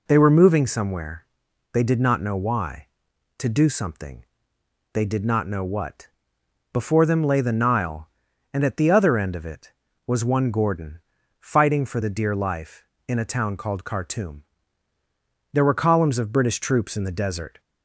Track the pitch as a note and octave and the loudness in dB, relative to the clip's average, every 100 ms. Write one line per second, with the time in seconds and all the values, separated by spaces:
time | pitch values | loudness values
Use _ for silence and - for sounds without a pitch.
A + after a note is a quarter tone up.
0 | - D3 D3+ D#3 F#3 D#3+ B2+ A#2 G2+ F#2 | 4 6 8 8 8 6 0 -2 -4 -4
1 | D#2 E2 _ _ _ _ _ A#2+ A#2+ A#2+ | -8 -12 _ _ _ _ _ -2 0 2
2 | B2+ A2 G2+ G2 G2+ A#2 E2 C2 - _ | 2 0 -2 -4 -2 -4 -4 -10 -20 _
3 | _ _ _ - B2+ A2+ D3+ - F#2+ - | _ _ _ -6 -4 2 0 0 -8 -8
4 | D2 A#1+ - _ _ _ _ _ _ A2+ | -14 -14 -20 _ _ _ _ _ _ -4
5 | G#2+ G#2+ A2 A2+ E2+ G2+ F#2 G#2 D#2 - | -2 -2 0 -2 -2 -6 -4 -6 -8 -12
6 | - _ _ _ _ _ _ A#2+ - D#3+ | -20 _ _ _ _ _ _ -6 0 2
7 | D#3+ E3 D3+ C#3 B2 A2+ A#2+ A#2+ E2+ D#2 | 4 2 2 0 0 0 2 2 -2 -8
8 | D#2 _ _ _ _ C#3 C#3 - D#3 G3+ | -16 _ _ _ _ -2 -2 2 4 4
9 | G3 A2+ F#2+ F2 D#2+ D2+ - _ _ _ | 4 2 -2 -4 -10 -14 -18 _ _ _
10 | - B2 A#2 C3 C3 A2 G#2+ E2+ D#2 D#2+ | -4 -2 0 0 0 0 -2 -2 -10 -16
11 | _ _ _ _ - D3+ D3+ D3 C3 A#2+ | _ _ _ _ -2 2 2 0 -2 -4
12 | G#2+ G2 G#2 G2+ G2 E2+ D#2 - _ _ | -4 -2 -2 -2 -4 -6 -10 -20 _ _
13 | - A#2+ A2 B2+ G#2+ G2 G#2+ G2+ - G#2 | -6 -4 -4 -4 -4 -4 -6 -6 -6 -8
14 | F2+ - F2 D2 _ _ _ _ _ _ | -6 -8 -8 -12 _ _ _ _ _ _
15 | _ _ _ _ _ C#3+ C#3+ - E3+ E3 | _ _ _ _ _ 0 2 2 2 4
16 | D#3 B2 G#2+ C3 A#2+ - - B2+ G#2 A2 | 2 0 0 0 0 -2 0 0 0 -6
17 | F#2+ F2 G2+ F2+ D#2+ - _ _ | -4 -4 -4 -4 -10 -16 _ _